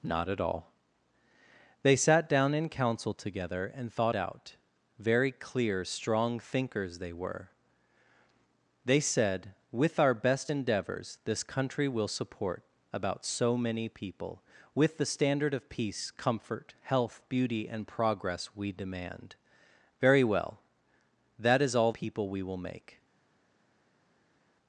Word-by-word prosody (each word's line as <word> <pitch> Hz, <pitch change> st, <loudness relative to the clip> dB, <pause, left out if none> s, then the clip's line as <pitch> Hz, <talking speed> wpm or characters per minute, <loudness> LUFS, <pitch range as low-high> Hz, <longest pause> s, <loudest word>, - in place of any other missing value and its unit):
Not 85 Hz, +2 st, -1 dB
at 100 Hz, -, -2 dB
all. -, -, -3 dB, 1.1 s
They 135 Hz, 0 st, +9 dB
sat 155 Hz, +5 st, +6 dB
down 140 Hz, -1 st, +5 dB
in 155 Hz, +2 st, 0 dB
council 115 Hz, -6 st, -1 dB
together 95 Hz, -2 st, -6 dB
and 120 Hz, -5 st, -8 dB
thought 115 Hz, +1 st, +2 dB
out. 100 Hz, -, -5 dB, 0.4 s
Very 115 Hz, +5 st, +4 dB
clear, 115 Hz, -7 st, -2 dB
strong 115 Hz, +5 st, 0 dB
thinkers 110 Hz, -, -3 dB
they 90 Hz, -2 st, -8 dB
were. 85 Hz, +2 st, -8 dB, 1.3 s
They 140 Hz, +3 st, +6 dB
said: 100 Hz, -, +1 dB, 0.2 s
"With 155 Hz, +7 st, +1 dB
our 140 Hz, -5 st, +7 dB
best 130 Hz, +5 st, +1 dB
endeavors 125 Hz, -, -2 dB
this 110 Hz, -1 st, -1 dB
country 135 Hz, +2 st, -1 dB
will 110 Hz, -6 st, -1 dB
support -, -, -5 dB, 0.3 s
about -, -, -4 dB
so 120 Hz, 0 st, +2 dB
many 115 Hz, -2 st, -1 dB
people, 95 Hz, -5 st, -10 dB, 0.3 s
with 155 Hz, +3 st, +3 dB
the 145 Hz, -, +1 dB
standard 145 Hz, +1 st, +2 dB
of 125 Hz, -, -5 dB
peace, 110 Hz, -5 st, -4 dB
comfort, -, -, -4 dB
health, 125 Hz, -4 st, 0 dB
beauty, 125 Hz, -4 st, 0 dB
and 110 Hz, -3 st, -8 dB
progress 100 Hz, -6 st, -1 dB
we 100 Hz, -1 st, -5 dB
demand. 95 Hz, -1 st, -10 dB, 0.6 s
Very 135 Hz, +1 st, +8 dB
well. 105 Hz, -4 st, 0 dB, 0.8 s
That 125 Hz, +4 st, +6 dB
is 130 Hz, -3 st, +2 dB
all 115 Hz, -1 st, +5 dB
people 110 Hz, -2 st, -4 dB
we 95 Hz, -1 st, -4 dB
will 95 Hz, 0 st, -6 dB
make." 90 Hz, -, -12 dB
115 Hz, 130 wpm, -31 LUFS, 100-135 Hz, 1.3 s, They